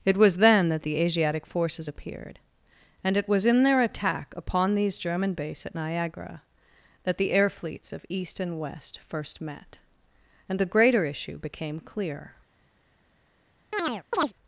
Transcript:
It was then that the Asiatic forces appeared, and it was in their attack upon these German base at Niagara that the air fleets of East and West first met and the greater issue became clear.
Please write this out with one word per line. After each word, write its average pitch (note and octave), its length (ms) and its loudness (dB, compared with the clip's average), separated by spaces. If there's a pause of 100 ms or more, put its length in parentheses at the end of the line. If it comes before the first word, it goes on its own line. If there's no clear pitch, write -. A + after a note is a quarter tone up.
It F#3+ 120 4
was G3 200 6
then G3+ 320 6
that D#3+ 140 0
the D3+ 140 -2
Asiatic D#3+ 480 0
forces D#3+ 420 -2
appeared, - 540 -12 (640)
and F#3+ 140 2
it G3+ 100 -2
was G3+ 180 4
in B3 180 6
their C4+ 180 4
attack F3+ 540 -2
upon F#3 400 0
these G3+ 220 0
German F3+ 360 -2
base D#3 320 -6
at - 120 -8
Niagara E3 680 -6 (640)
that F3+ 140 -2
the G3 140 0
air G3 180 4
fleets - 420 -10
of D3+ 180 -10
East F3+ 300 -6
and F3 200 -4
West - 460 -10
first - 360 -8
met - 380 -12 (680)
and F#3+ 120 -4
the F#3+ 60 2
greater A3 380 4
issue D3 360 -6
became D3+ 400 -8
clear. - 560 -8 (2250)